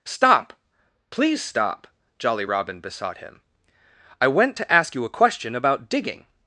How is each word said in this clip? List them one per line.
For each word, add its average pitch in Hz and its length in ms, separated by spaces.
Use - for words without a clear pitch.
"Stop! - 500
Please 302 320
stop!" - 440
Jolly 110 280
Robin 98 360
besought 92 380
him. - 240
"I 127 60
went 208 280
to - 160
ask 170 220
you 123 100
a 110 60
question - 460
about 131 340
digging." 202 360